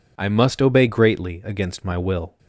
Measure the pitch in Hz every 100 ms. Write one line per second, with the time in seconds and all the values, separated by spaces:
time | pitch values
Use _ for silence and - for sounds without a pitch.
0 | _ - 98 107 131 - 135 131 127 107
1 | 113 107 90 87 107 101 92 - 92 90
2 | 90 90 82 _